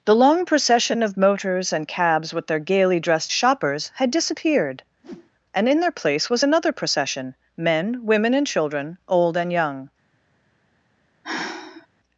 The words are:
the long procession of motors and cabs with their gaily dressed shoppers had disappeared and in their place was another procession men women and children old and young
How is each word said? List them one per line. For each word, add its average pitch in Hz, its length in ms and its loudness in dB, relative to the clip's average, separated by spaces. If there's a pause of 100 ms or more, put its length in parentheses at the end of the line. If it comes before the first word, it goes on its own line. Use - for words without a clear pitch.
the 208 120 4
long 294 300 4
procession 240 580 2
of 202 120 -2
motors 190 560 0
and 156 160 -4
cabs 160 460 0
with 165 140 -6
their 160 100 -2
gaily 185 420 2
dressed 160 320 -2
shoppers 156 680 0
had 262 140 0
disappeared 285 720 -2 (720)
and 202 140 2
in 294 120 4
their 349 120 0
place - 380 -2
was 240 120 0
another 320 300 2
procession 135 640 -4 (220)
men 170 500 -2
women 214 280 2
and 285 120 0
children 151 520 -4 (100)
old 175 280 2
and 175 160 -2
young 143 380 -2 (2250)